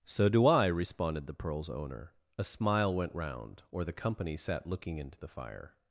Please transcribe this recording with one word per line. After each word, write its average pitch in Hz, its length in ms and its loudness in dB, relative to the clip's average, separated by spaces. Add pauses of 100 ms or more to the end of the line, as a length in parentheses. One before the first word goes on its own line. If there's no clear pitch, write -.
"So 104 240 4
do 113 160 8
I," 143 220 8
responded 82 600 -2
the 76 60 -10
pearl's 80 360 -6
owner. 65 440 -8 (240)
A 107 60 -2
smile 104 500 2
went 90 200 -2
round, 64 580 -6
or 87 140 -2
the 85 80 -4
company 95 420 -2
sat 80 300 -4
looking 87 320 -4
into 69 220 -10
the 73 80 -12
fire. 53 480 -12 (160)